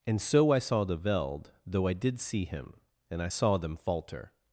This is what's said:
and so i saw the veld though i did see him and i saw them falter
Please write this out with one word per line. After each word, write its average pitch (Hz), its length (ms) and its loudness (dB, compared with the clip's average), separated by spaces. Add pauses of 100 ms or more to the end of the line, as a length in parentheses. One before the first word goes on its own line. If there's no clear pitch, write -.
and 110 160 0
so 151 300 6
i 135 80 4
saw 113 240 0
the 92 140 -2
veld 78 540 -2 (140)
though 92 220 0
i 92 60 2
did 123 260 -2
see 98 260 -4
him - 360 -10 (280)
and 85 120 -4
i 87 80 -2
saw 101 300 2
them 80 180 -4
falter - 580 -6 (200)